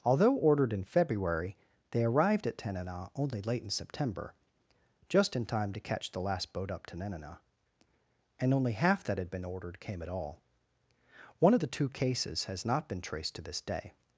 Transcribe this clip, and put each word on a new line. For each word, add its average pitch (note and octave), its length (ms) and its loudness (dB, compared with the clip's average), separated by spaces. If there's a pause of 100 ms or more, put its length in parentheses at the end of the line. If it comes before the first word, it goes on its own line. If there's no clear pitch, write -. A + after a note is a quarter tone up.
Although E3+ 320 6
ordered C#3+ 380 4
in G2 100 -2
February, G2 720 0 (360)
they A#2+ 120 2
arrived D3+ 440 2
at A2+ 100 -4
Tanana F2+ 580 -6
only C3 260 -2
late A2+ 220 -2
in G#2 60 -10
September, F#2 640 -4 (760)
just G3 260 4
in A#2+ 100 0
time G#2 280 -2
to G2 60 -8
catch - 320 -6
the F#2 100 -4
last F#2 320 -4
boat F#2+ 180 -4
up F2 160 -8
to - 80 -14
Nenana. E2+ 440 -8 (1000)
And C3 140 4
only C3 180 2
half F3 320 2
that G2+ 140 0
had F2+ 120 -4
been F#2 160 -6
ordered F2+ 340 -8
came F#2+ 220 -8
at E2 80 -8
all F2 320 -6 (1000)
one G#3+ 140 8
of B3 80 4
the D3 80 -2
two C#3 200 0
cases B2+ 560 -2
has F#2+ 200 -6
not B2 240 0
been F#2+ 120 -4
traced - 360 -8
to - 40 -8
this D#2+ 200 -8
day. F#2 320 -6 (240)